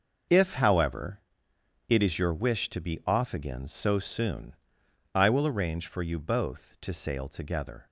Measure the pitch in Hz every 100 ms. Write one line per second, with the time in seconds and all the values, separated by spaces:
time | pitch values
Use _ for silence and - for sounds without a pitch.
0 | _ _ _ 175 185 - 113 90 73 57
1 | 76 101 _ _ _ _ _ _ - 113
2 | 101 - 87 82 120 113 - 95 85 80
3 | - 107 127 85 71 64 67 - 107 101
4 | - - 113 60 - - _ _ _ _
5 | _ 95 101 131 151 110 85 82 - -
6 | 87 82 73 123 82 65 - _ - 87
7 | - 67 67 - 78 82 67 57 -